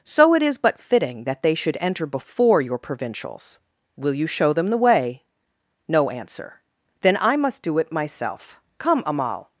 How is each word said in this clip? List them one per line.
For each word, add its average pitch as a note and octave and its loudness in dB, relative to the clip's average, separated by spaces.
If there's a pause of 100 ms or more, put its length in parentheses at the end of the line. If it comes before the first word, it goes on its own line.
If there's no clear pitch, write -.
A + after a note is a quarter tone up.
So D#4+ 4
it D#4 2
is C#4+ 0
but - 0
fitting B2 0
that C3 -4
they D#3+ 2
should D#3 -2
enter F3+ -2
before D#3+ 2
your B2 -4
provincials. - -8 (360)
Will C#3 -2
you D3 -2
show D3+ 2
them E3 0
the A3+ 0
way?' E3 2 (640)
No D3+ 2
answer. - -10 (400)
'Then D3 4
I A3+ 2
must C#4+ -2
do D#3+ 0
it D#3+ -4
myself. D3+ -6 (180)
Come, D#4 0
Amal! B2+ -4 (100)